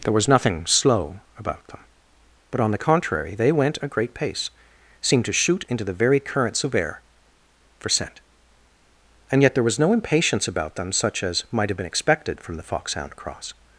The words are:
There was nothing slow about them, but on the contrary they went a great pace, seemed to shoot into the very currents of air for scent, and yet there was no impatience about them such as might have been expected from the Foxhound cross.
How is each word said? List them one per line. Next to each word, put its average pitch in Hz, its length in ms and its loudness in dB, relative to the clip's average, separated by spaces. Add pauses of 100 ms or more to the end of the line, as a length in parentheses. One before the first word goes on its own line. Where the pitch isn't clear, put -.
There 110 100 0
was 107 140 2
nothing 107 380 2
slow 98 540 0 (180)
about - 300 -8
them, - 120 -20 (720)
but - 100 -4
on 110 120 2
the 104 80 -2
contrary 92 560 0
they 113 180 2
went 151 300 0
a 143 60 -8
great 117 260 -2
pace, - 340 -6 (540)
seemed 123 240 4
to 104 60 -2
shoot - 360 0
into 113 160 -4
the 95 80 -4
very 120 280 4
currents - 440 -2
of 139 100 -4
air 85 280 -2 (760)
for - 120 -6
scent, - 320 -4 (1080)
and 135 120 6
yet 135 120 6
there 123 100 2
was 113 140 0
no 156 140 4
impatience 165 560 0
about 87 280 -4
them 90 160 -6
such - 300 -2
as 87 300 -4
might 107 160 0
have 98 80 -2
been 87 140 -6
expected - 500 -2
from 85 160 -10
the 78 60 -10
Foxhound - 540 -8
cross. - 360 -12 (260)